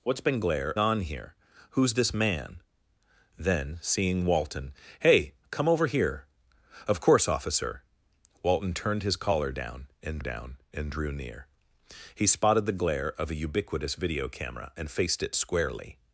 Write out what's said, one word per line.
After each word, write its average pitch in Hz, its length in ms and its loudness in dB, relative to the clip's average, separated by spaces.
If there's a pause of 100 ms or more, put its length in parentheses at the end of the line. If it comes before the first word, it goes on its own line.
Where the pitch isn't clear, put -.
"What's - 180 0
been 135 200 2
glare 78 380 0
on 110 220 2
here? 71 340 -6 (360)
Who's 131 220 2
this 117 220 2
man?" 104 480 -2 (720)
Then, 78 460 0
seeing 92 420 0
Walton, 73 480 0 (280)
"Hey! 104 340 4 (160)
Come 147 180 0
over 165 160 4
here!" 95 420 0 (600)
"Of 104 120 2
course, 139 300 6
officer." 67 540 -2 (580)
Walton 90 320 2
turned 104 300 -2
his 98 140 0
collar 78 340 2
down 64 360 -8 (160)
and 76 160 -4
down 60 380 -8 (160)
and 73 160 -4
drew 76 220 -2
near. 65 360 -10 (680)
He 107 120 2
spotted 107 380 4
the 101 140 -2
glare 76 400 0
of 76 100 -4
a 80 60 -4
ubiquitous 78 600 -4
video 76 340 -4
camera 60 480 -10
and 78 120 -6
faced - 320 -2
it - 140 -4
squarely. 65 640 -2 (140)